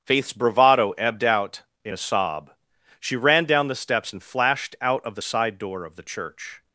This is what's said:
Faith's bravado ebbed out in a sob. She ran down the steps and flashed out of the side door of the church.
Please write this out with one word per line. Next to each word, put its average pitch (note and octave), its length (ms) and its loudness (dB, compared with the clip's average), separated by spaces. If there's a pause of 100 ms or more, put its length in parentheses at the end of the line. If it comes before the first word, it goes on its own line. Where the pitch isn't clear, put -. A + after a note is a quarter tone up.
Faith's C3+ 280 0
bravado A#2+ 640 4
ebbed A2 260 -2
out G#2+ 380 0 (240)
in G2+ 100 -8
a F#2 60 -8
sob. D#2 540 -4 (480)
She - 160 -6
ran D3 300 4
down D3 220 2
the C3 80 -4
steps - 360 -2
and B2+ 100 -14
flashed B2+ 600 -2
out B2+ 220 0
of A2 120 -8
the - 60 -10
side A2+ 380 -4
door F#2+ 280 -8
of D#2+ 100 -16
the E2 80 -18
church. - 580 -12 (120)